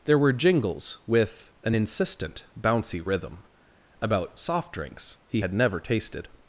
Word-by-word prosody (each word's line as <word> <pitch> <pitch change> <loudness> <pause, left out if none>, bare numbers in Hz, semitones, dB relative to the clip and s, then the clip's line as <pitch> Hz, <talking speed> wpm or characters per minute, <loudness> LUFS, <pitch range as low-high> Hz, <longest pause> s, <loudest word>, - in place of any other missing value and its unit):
There 150 0 +6
were 140 -1 +5
jingles 160 +4 +2
with 115 -2 +1
an 115 +1 +1
insistent, 110 -2 +1
bouncy 110 -6 +1
rhythm, 95 -2 -4 0.6
about - - -1
soft - - +1
drinks - - -7
he 110 - -1
had 95 -4 -1
never 125 +4 +2
tasted. 115 -4 -2
115 Hz, 140 wpm, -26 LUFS, 105-130 Hz, 0.6 s, There